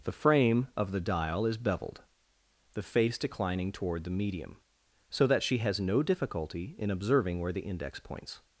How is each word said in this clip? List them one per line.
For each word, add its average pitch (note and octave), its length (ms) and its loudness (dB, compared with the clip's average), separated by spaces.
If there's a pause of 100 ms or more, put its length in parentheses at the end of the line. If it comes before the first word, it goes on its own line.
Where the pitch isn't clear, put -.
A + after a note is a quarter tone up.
The - 80 -2
frame C3 640 4
of G2 160 0
the F#2+ 100 -2
dial F2 440 0
is A2+ 120 0
beveled, G#2 440 -2 (720)
the G#2+ 80 -4
face A#2 380 2
declining F#2 520 -2
toward E2+ 320 -4
the F2+ 140 -2
medium, F#2 400 -4 (540)
so C#3 160 4
that B2 160 4
she B2 160 -2
has G#2 200 0
no G2+ 220 2
difficulty C#3 800 -2
in G#2 100 -2
observing G2 500 0
where F2 140 -2
the F2+ 160 -6
index D#2+ 300 -6
points. - 420 -12 (180)